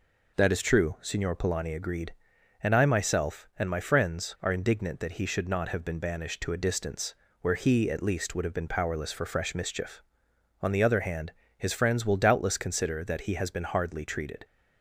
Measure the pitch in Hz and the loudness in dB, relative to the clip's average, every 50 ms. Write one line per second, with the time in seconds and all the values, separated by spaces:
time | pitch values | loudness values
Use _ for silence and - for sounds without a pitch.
0 | _ _ _ _ _ _ _ - 98 95 92 - - - 131 113 85 78 - - | _ _ _ _ _ _ _ 4 4 4 4 2 4 4 6 6 6 4 -2 -8
1 | - - - 104 98 90 85 - - 95 85 82 82 82 78 80 92 87 87 85 | -8 -4 -2 -2 0 -2 -2 0 0 0 0 0 -2 -4 -6 -4 -4 -4 -4 -4
2 | 82 - - _ _ _ _ _ _ _ _ _ - 104 110 117 139 143 127 107 | -6 -8 -10 _ _ _ _ _ _ _ _ _ 0 4 6 6 6 6 4 4
3 | 98 - - 90 76 76 - - - - _ - 104 92 90 87 - - 147 139 | 2 2 2 2 0 0 -4 -8 -20 -20 _ -4 -2 -2 -2 -4 2 4 4 4
4 | 107 87 82 85 - - - _ - 95 92 90 95 113 113 104 101 87 67 - | 4 2 -2 -6 -8 -10 -10 _ -2 -2 0 2 2 2 2 2 0 -6 -4 -4
5 | - 80 - - 95 87 - - 90 90 95 90 87 - - 87 82 85 82 82 | -6 -6 -4 -4 -4 -2 -2 -2 -2 0 -2 -2 -2 -2 -4 -4 -4 -4 -4 -2
6 | 87 87 85 82 82 76 - - - - 85 85 - 92 - - - 76 - - | -4 -4 -4 -4 -6 -8 -6 -6 -4 -4 -4 0 0 0 0 0 -6 -6 -6 -6
7 | - - - _ _ _ _ _ - 87 90 - - 135 127 117 110 82 73 - | -8 -8 -8 _ _ _ _ _ 0 0 0 2 4 4 4 4 4 0 -2 -2
8 | 90 104 95 82 - - - 90 82 85 82 - 82 80 - - 87 85 82 78 | 0 -2 -2 -2 -4 -4 -4 -4 -4 -2 -4 -4 -4 -2 -2 -2 0 0 -2 -4
9 | 73 - - - 85 - - 85 - - - 90 87 - - - - - - - | -4 -6 -6 -8 -8 -4 -4 -4 -4 -2 -4 -4 -6 -4 -6 -6 -8 -8 -10 -20
10 | _ _ _ _ _ _ _ _ _ _ _ _ - 98 98 98 107 117 117 101 | _ _ _ _ _ _ _ _ _ _ _ _ -4 0 2 4 4 4 4 2
11 | 90 95 85 80 78 87 - _ _ _ _ _ - 92 - - 123 117 120 117 | 2 -2 -4 -4 -6 -8 -12 _ _ _ _ _ -4 -4 0 2 2 2 2 2
12 | 113 110 101 95 104 107 117 - - 95 - - - 92 87 - 92 82 80 78 | 2 2 2 6 6 6 6 6 2 -2 -2 -2 -4 -4 -2 -2 -2 -2 -2 -4
13 | 85 - 82 82 - - 95 - 95 87 - 90 85 - - 95 90 82 76 78 | -4 -4 -6 -4 -2 -4 -2 -2 -4 -4 -4 -6 -6 -2 -2 -2 -2 -2 -6 -8
14 | 78 - - - 76 69 - - - _ _ _ _ _ _ _ | -8 -6 -6 -6 -6 -8 -10 -14 -16 _ _ _ _ _ _ _